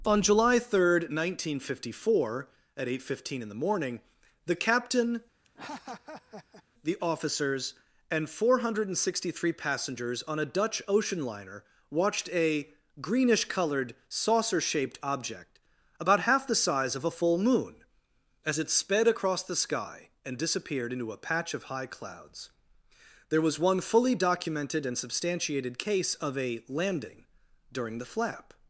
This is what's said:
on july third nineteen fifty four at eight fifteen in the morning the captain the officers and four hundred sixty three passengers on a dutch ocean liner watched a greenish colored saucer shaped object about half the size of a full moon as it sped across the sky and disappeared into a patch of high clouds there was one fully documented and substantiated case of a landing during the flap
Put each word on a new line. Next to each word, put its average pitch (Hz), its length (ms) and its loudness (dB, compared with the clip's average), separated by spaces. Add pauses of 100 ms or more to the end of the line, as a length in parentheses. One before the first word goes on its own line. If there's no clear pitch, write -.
on 208 200 4
july 226 340 6
third 175 540 4
nineteen 160 480 -2
fifty - 440 -8
four 139 460 2 (260)
at 127 140 -4
eight 131 140 -4
fifteen 131 400 -6
in 107 60 -10
the 104 120 -8
morning 151 380 -2 (480)
the 170 80 2
captain 233 680 2 (1600)
the 170 160 -2
officers 147 760 -2 (380)
and 156 160 0
four 247 300 4
hundred 208 400 -2
sixty - 280 -2
three 165 280 -2
passengers 123 680 -4
on 156 140 -4
a 151 80 0
dutch 196 440 -2
ocean 196 340 2
liner 101 400 -8 (260)
watched 190 440 0
a 156 340 2 (320)
greenish 233 460 4
colored 143 500 -2 (140)
saucer 214 500 2
shaped 135 420 -2
object 123 560 -6 (440)
about 185 180 6
half 262 260 4
the 226 100 0
size 135 400 0
of 135 100 -4
a 160 60 2
full 170 280 2
moon 190 460 2 (600)
as 151 140 -2
it 156 140 -2
sped 214 360 2
across 196 360 2
the - 120 -6
sky - 540 -4 (160)
and 127 140 -8
disappeared 139 520 -4
into 120 200 -4
a 98 60 -10
patch 165 360 -4
of 123 100 -6
high 131 220 -8
clouds 85 640 -16 (800)
there 160 120 4
was 160 180 2
one 185 220 4
fully 247 340 4
documented 160 680 -2
and 123 140 -4
substantiated 139 800 -4
case 202 380 -2
of 139 240 -4
a 120 280 -4
landing 156 580 -4 (460)
during 117 280 -6
the 123 120 -12
flap - 440 -6 (140)